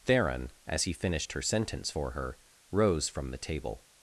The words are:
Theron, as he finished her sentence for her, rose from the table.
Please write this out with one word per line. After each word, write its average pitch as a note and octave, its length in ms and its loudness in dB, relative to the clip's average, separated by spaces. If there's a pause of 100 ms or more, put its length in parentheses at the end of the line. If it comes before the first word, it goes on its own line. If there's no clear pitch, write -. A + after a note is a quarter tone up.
Theron, C2 480 4 (140)
as - 180 -2
he F2+ 100 0
finished E2+ 400 -2
her C#2+ 80 -4
sentence - 500 -2
for C#2 220 -4
her, C2 280 -6 (320)
rose F#2 380 4
from C2+ 220 -6
the C2 80 -8
table. C2+ 500 -6 (140)